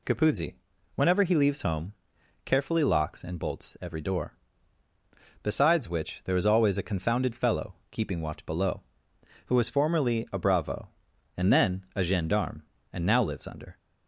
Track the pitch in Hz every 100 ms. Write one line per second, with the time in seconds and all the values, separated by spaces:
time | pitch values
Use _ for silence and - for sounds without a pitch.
0 | - 117 160 101 78 - _ _ _ -
1 | 151 185 175 165 143 139 87 78 87 -
2 | _ _ _ _ - 135 - 165 135 80
3 | 78 - - 87 82 71 - - 90 80
4 | 78 92 73 _ _ _ _ _ _ _
5 | _ _ - - 107 - 147 170 90 85
6 | 80 - - 92 98 113 107 95 - 95
7 | - 123 127 - 120 82 - - _ -
8 | 107 85 80 78 - 82 95 - _ _
9 | _ _ _ - _ 127 117 143 151 170
10 | 127 117 - 95 98 90 80 - - _
11 | _ _ _ - 92 143 107 92 - -
12 | 87 92 82 104 85 76 _ _ _ 90
13 | 85 120 90 73 - 85 87 - _ _